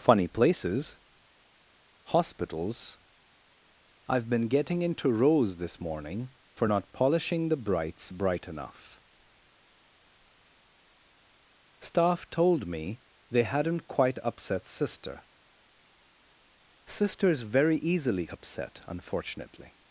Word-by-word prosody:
Funny 100 -8 +7
places, - - +1 1.1
hospitals.... - - -1 1.1
I've 125 -3 +1
been 115 -1 +1
getting 145 +8 +1
into 170 -5 +1
rows 120 - +4
this 85 0 -6
morning 85 +9 -7 0.2
for 115 - +1
not 100 -3 0
polishing 165 +4 +2
the 160 - +2
brights 95 -6 -1
bright 90 -1 -2
enough. 75 -7 -13 2.8
Staff 175 +1 +2
told 170 - +3
me 85 +7 -6 0.3
they 120 0 +5
hadn't 150 +7 -1
quite 130 -2 +2
upset - - -3
Sister. - - -2 1.6
Sister's 190 -7 +2
very 135 +8 +4
easily 135 - 0
upset, - - -5
unfortunately. 90 +1 -8
125 Hz, 90 wpm, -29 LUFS, -, 2.8 s, Funny